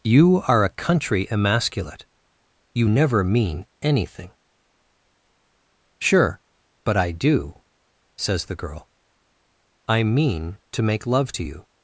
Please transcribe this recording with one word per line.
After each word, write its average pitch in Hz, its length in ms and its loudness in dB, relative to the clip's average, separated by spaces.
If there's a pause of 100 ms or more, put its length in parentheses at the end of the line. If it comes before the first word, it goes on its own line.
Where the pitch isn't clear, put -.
You 165 440 6
are 113 160 4
a 95 60 2
country 123 600 -2
emasculate. 104 760 -2 (680)
You 117 160 2
never 120 360 2
mean 95 420 0 (160)
anything." 127 500 -2 (1700)
"Sure, 143 420 0 (440)
but 107 120 0
I 87 160 0
do," 92 500 -2 (540)
says 95 300 -4
the 90 100 -8
girl. 76 320 -12 (1000)
"I 113 160 2
mean 104 540 0 (140)
to - 100 -2
make 107 240 -2
love 131 280 -2
to - 120 -8
you." 73 260 -10 (180)